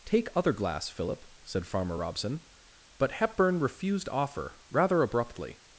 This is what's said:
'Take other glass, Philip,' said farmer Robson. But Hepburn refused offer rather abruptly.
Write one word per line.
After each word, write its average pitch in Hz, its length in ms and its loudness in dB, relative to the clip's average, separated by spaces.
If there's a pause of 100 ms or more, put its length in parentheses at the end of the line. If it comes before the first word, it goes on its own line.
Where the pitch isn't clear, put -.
'Take 233 300 0
other 175 160 2
glass, 92 380 -2
Philip,' - 360 -4 (180)
said - 240 -4
farmer 90 300 -2
Robson. 85 460 -4 (560)
But 135 160 2
Hepburn 185 460 2
refused 180 500 -2
offer 131 480 -4 (120)
rather 175 320 4
abruptly. 117 580 -2 (200)